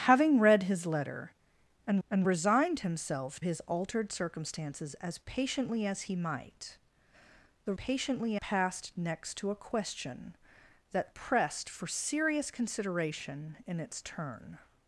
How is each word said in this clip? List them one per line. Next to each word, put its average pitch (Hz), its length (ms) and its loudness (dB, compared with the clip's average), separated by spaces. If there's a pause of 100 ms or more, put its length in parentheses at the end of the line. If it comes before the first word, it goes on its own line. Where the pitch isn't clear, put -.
Having 269 340 8
read 214 240 10
his 180 240 0
letter, 139 460 -2 (520)
and 202 240 2
and 190 160 4
resigned 208 560 4
himself 156 600 -4
his 170 280 -2
altered 196 420 -2
circumstances 156 920 -6
as 170 240 -6
patiently 233 600 -2
as 196 220 -4
he 190 80 -2
might, - 640 -6 (880)
the 202 100 -2
patiently 233 600 -2
passed 190 600 0
next 170 440 -4
to 202 100 -2
a 208 60 0
question - 840 -6 (540)
that - 240 -2
pressed - 560 0
for - 160 -10
serious 302 640 0
consideration 160 1120 -4
in 170 160 -4
its - 220 -10
turn. 143 560 -10 (280)